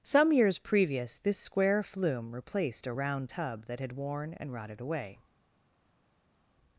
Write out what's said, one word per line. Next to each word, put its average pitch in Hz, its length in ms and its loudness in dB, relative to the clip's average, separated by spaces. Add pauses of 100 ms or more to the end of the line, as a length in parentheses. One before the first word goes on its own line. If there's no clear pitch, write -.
Some 311 300 6
years 220 240 6
previous 143 600 2
this 202 180 0
square 196 460 2
flume 131 520 -2
replaced 131 540 -4
a 123 60 -4
round 135 400 -4
tub 117 400 -6
that 123 120 -6
had 127 140 -6
worn 143 460 -6
and 139 120 -8
rotted 110 300 -8
away. 123 380 -6 (1600)